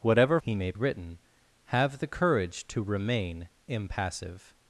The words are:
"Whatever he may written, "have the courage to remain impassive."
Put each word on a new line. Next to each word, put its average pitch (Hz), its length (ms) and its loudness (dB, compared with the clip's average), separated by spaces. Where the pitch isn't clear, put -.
"Whatever 127 400 6
he 113 140 -2
may 92 220 -2
written, 92 420 -4
"have 135 340 0
the 160 80 -2
courage 117 640 0
to 117 140 -4
remain 98 680 -2
impassive." 92 840 -6